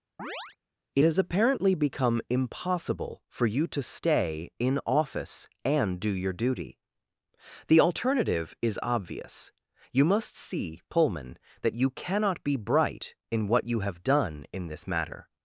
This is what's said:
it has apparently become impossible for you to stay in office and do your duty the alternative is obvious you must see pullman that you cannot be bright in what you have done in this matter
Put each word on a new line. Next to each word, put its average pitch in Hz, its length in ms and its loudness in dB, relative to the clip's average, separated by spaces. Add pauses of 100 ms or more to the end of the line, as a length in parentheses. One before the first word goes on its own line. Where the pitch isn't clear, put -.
(960)
it 139 100 6
has 160 160 4
apparently 190 560 2
become 135 540 0
impossible 127 1000 -2
for - 180 0
you 113 220 0
to 147 120 -4
stay 90 800 0
in 127 260 0
office 127 640 -2 (160)
and 107 360 0
do 104 100 0
your 95 220 -2
duty 98 460 -2 (880)
the - 100 8
alternative 147 800 2
is 113 220 0
obvious 101 680 -4 (400)
you 135 120 6
must 202 300 2
see 90 540 -4
pullman 85 480 0 (240)
that 117 140 0
you 131 160 2
cannot 202 520 -2
be 143 140 0
bright 110 580 0 (160)
in 110 160 0
what 113 220 2
you 117 100 0
have 95 240 -4
done 95 500 0
in 92 140 -6
this 78 180 -8
matter 82 440 -4 (160)